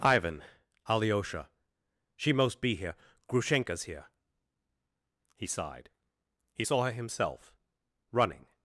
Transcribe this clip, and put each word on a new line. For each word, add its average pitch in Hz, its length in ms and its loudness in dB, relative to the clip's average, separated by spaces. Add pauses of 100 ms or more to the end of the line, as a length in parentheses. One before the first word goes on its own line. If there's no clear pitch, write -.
"Ivan! 85 420 4 (440)
Alyosha! 107 600 0 (680)
She 151 160 0
most 131 280 2
be 120 140 0
here. 85 200 -8 (320)
Grushenka's 123 560 0
here. 76 240 -12 (1300)
He - 100 -8
sighed 69 440 -8 (720)
he 113 60 0
saw 127 180 2
her 127 80 0
himself, 113 680 -6 (540)
running." 113 380 0 (180)